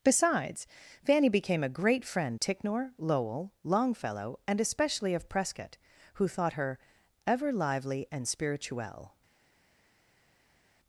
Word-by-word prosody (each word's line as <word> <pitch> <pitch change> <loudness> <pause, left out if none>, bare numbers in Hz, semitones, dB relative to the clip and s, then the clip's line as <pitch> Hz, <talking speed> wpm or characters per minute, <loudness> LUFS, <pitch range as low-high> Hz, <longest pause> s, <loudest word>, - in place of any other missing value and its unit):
Besides, 320 +6 +4 0.4
Fanny 285 -1 +7
became 190 -7 +2
a 135 - 0
great 220 - +2
friend 135 - -2
Ticknor, 210 - -1
Lowell, 155 - -1
Longfellow, 165 - 0
and 200 +2 +1
especially 225 -4 +1
of 170 -2 -3
Prescott, 195 -1 -3 0.4
who 195 -2 +2
thought 170 -2 -1
her 135 -3 -3 0.5
"ever 265 +6 +2
lively 135 - -1
and 130 -5 -5
spirituelle." 135 -3 -4
180 Hz, 110 wpm, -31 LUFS, 135-225 Hz, 0.5 s, Fanny